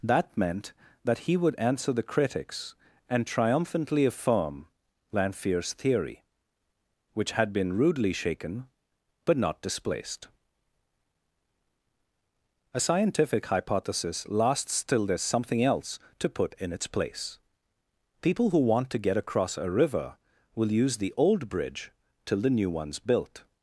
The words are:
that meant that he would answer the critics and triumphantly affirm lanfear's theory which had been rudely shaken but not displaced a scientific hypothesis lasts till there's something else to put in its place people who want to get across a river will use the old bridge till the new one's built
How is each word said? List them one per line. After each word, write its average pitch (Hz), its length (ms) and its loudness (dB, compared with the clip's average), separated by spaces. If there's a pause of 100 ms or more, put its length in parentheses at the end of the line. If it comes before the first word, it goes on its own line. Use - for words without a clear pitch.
that 123 320 0
meant 95 380 0 (300)
that - 260 0
he 175 80 4
would 175 220 2
answer 131 340 0
the 117 100 0
critics - 720 -4 (340)
and 120 180 0
triumphantly 147 760 2
affirm 85 640 0 (440)
lanfear's 95 640 0
theory 95 500 -2 (880)
which 107 200 -2
had 107 200 2
been 95 240 0
rudely 127 360 2
shaken 87 540 -4 (580)
but 170 120 4
not 90 240 0
displaced - 680 -6 (2500)
a 131 60 -2
scientific 165 680 2
hypothesis 95 840 -2
lasts 113 540 0
till 110 240 0
there's 92 160 0
something 120 400 0
else 123 360 -2 (200)
to 175 100 -2
put - 300 -2
in 90 120 -6
its - 160 -8
place - 520 -6 (800)
people 185 300 2
who 170 80 4
want 123 320 2
to 123 80 -2
get 101 180 2
across 98 400 -2
a 90 140 -4
river 98 460 0 (380)
will 113 160 0
use 117 260 2
the 98 200 -4
old 160 320 2
bridge 69 420 -6 (340)
till 101 160 0
the 131 120 2
new 104 160 2
one's 78 300 -6
built - 440 -2 (200)